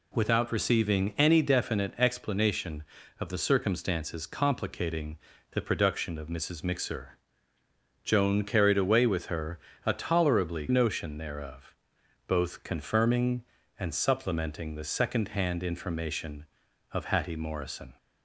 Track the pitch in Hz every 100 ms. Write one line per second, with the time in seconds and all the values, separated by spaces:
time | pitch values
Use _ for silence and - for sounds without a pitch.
0 | _ 117 110 117 117 110 - 117 104 98
1 | 98 - 151 165 139 131 - 104 98 -
2 | 123 - - 98 107 - 87 76 - -
3 | - _ 90 90 - 135 107 87 - 82
4 | 80 82 - - 143 123 95 - 87 80
5 | 76 78 - - _ - - 90 101 -
6 | - 78 76 85 - 85 87 87 - 71
7 | 65 - _ _ _ _ _ _ _ _
8 | - 104 98 101 101 113 101 98 95 113
9 | 123 90 - 82 78 85 - - - 104
10 | - 170 160 110 85 82 76 127 117 -
11 | 80 76 78 73 71 69 - _ _ _
12 | _ _ - 90 87 - - 80 - 113
13 | 117 123 123 123 - _ _ - 87 -
14 | - 131 - 82 80 78 80 78 80 -
15 | 120 117 104 101 90 87 90 85 90 82
16 | 80 - 78 73 76 _ _ _ _ 92
17 | - 92 76 80 80 78 73 - 71 -
18 | _ _